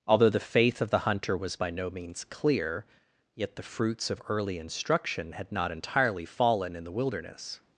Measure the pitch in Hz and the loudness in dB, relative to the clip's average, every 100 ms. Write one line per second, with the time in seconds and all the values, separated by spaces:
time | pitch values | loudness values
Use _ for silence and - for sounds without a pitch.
0 | - 110 113 101 - 120 120 - 110 101 | 6 8 8 6 2 4 4 2 0 2
1 | - 101 - 92 92 - 90 85 92 92 | 2 0 0 -2 -2 -4 -4 -4 -6 -6
2 | 85 82 - - 151 123 80 87 - _ | -10 -12 -14 -2 0 2 0 -6 -10 _
3 | _ _ _ - 101 - - - 113 113 | _ _ _ -6 -6 -6 -12 0 0 0
4 | - 98 - 107 101 87 80 - - 165 | -4 -4 -2 -2 -2 -4 -6 -8 0 0
5 | - - 80 90 95 101 87 82 - 139 | 0 -6 -6 -10 -6 -2 -2 -4 -2 2
6 | 127 92 82 - 120 107 90 85 85 98 | 2 0 -8 2 2 4 0 -6 -6 -2
7 | 135 98 85 - - - _ | -2 -4 -8 -14 -14 -14 _